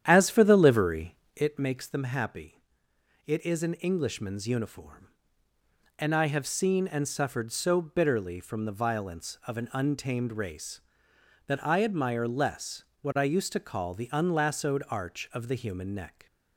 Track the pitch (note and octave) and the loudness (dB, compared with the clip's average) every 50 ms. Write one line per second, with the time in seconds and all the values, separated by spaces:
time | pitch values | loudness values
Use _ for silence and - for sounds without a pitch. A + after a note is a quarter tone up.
0 | _ - E3+ F#3+ F#3+ - - A#3 G#3+ G3+ G#3+ G3 E3+ C#3+ A#2+ A2+ F#2+ E2+ D#2+ D#2+ | _ 10 8 8 8 6 6 6 8 10 10 10 10 10 8 8 2 2 0 -4
1 | E2 E2+ _ _ _ _ _ - D3 D3+ D3 - C#3 C3 B2+ B2+ - - - C#3 | -8 -10 _ _ _ _ _ -2 -2 -2 0 -2 -2 -2 -2 -4 -8 -8 -6 -6
2 | C3+ B2 B2+ C#3 A2+ G#2+ - F2+ D2+ - _ _ _ _ _ _ _ _ _ _ | -4 -4 -2 -2 -4 -4 -6 -12 -16 -16 _ _ _ _ _ _ _ _ _ _
3 | _ _ _ _ _ - D3+ E3 - E3+ E3+ D#3 E3+ E3 E3+ - - F3+ F#3+ F3 | _ _ _ _ _ -4 -4 -2 0 -2 -2 0 -2 -4 -4 -2 -2 -2 0 0
4 | C#3+ A2 - - A2 F#2+ G2 G2+ G2 A2+ B2 A#2+ A2 - - F#2 D#2+ D2+ - - | 0 -2 -4 -6 -6 -6 -6 -6 -2 -2 -2 -2 -2 -6 -10 -20 -20 -20 -20 -20
5 | - _ _ _ _ _ _ _ _ _ _ _ _ _ _ _ _ _ _ - | -20 _ _ _ _ _ _ _ _ _ _ _ _ _ _ _ _ _ _ -6
6 | D3+ D3+ D#3+ D#3 D#3+ D3+ D3 D3+ C3+ - - - F#3+ F#3+ F#3+ F#3 F#3+ F#3 D#3 D3 | -2 0 2 2 0 0 0 -4 -4 -4 -4 0 0 2 2 2 0 -2 -2 -4
7 | D3 C#3 - - C#3+ B2+ - B2 A2+ A2+ - - - F3+ F3 F3+ E3+ D3 _ F3 | -4 -2 -2 -4 -4 -2 -2 -6 -6 -4 -6 -4 0 2 2 2 0 -2 _ 2
8 | E3+ D3 B2+ A2 F#2+ F2+ F2 F2+ - - A#2+ G#2+ A2 A2 G2+ G2 A#2 A#2 A2+ G#2+ | 2 4 2 0 -2 -4 -10 -10 -10 -8 -6 -4 -4 -6 -4 -2 -2 -2 -2 -2
9 | G2 F#2+ E2+ E2+ - - - _ - - A#2 A#2 A#2 A#2+ - C3 C3+ D3 C#3+ C3+ | -4 -8 -10 -10 -12 -14 -14 _ -12 -8 -8 -8 -8 -6 -4 -2 0 0 -2 -2
10 | - C3+ B2+ A#2+ B2 A#2 A2 G#2+ G#2 F2 D#2 - - - - - _ _ _ _ | -4 -4 -4 -2 -4 -4 -4 -4 -6 -6 -8 -12 -14 -14 -14 -16 _ _ _ _
11 | _ _ _ _ _ _ _ _ _ - C#3 C#3 - D3 E3 F#3+ A3 A#3 G3 D#3+ | _ _ _ _ _ _ _ _ _ -4 -4 -2 0 0 2 2 2 0 0 -2
12 | C3 B2 A#2+ A#2 A#2 A#2+ A#2+ C3+ C#3+ A2+ E2 - - - - - - _ _ _ | -2 0 0 -2 -2 -2 0 0 -2 -2 -2 -6 -12 -12 -12 -14 -18 _ _ _
13 | - C#3+ C3+ C#3 C#3 C#3 D#3 G3 F#3+ - - G3+ - - - G#2 F2+ F2+ F#2 G2 | -6 -2 0 0 0 2 0 0 -2 -2 -6 -6 -8 -4 -6 -4 -4 -4 -6 -8
14 | A#2+ - - D3 E3+ F3+ E3+ D3+ D3+ D3+ D3 - - D3 C#3 C#3 - - A#2+ G#2 | -8 -4 -2 0 0 0 0 0 0 0 -2 -2 -4 -2 -2 -2 -4 -4 -6 -6
15 | F2+ E2+ _ - - - - B2 A#2 A#2+ C3+ B2 - A2 F#2 F2+ F#2 G2 G2+ G2 | -6 -8 _ -12 -14 -10 -10 -10 -6 -6 -6 -4 -4 -6 -6 -6 -6 -6 -6 -8
16 | E2+ D#2+ _ _ - _ _ _ _ _ _ | -8 -12 _ _ -20 _ _ _ _ _ _